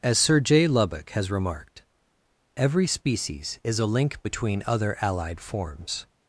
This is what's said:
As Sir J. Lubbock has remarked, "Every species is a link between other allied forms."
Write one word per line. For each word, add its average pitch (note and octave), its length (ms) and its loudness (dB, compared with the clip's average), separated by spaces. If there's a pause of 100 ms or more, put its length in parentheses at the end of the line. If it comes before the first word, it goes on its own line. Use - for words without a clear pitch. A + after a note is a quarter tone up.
As A#2+ 140 2
Sir D#3 220 6
J. D3+ 280 6
Lubbock G2+ 440 0
has G2 180 -2
remarked, F#2 540 -4 (720)
"Every D3 300 2
species - 800 -4
is A2+ 140 0
a A2 60 2
link B2+ 360 0
between G2+ 440 -2
other G#2+ 360 0
allied F2 400 -2
forms." E2 640 -8 (220)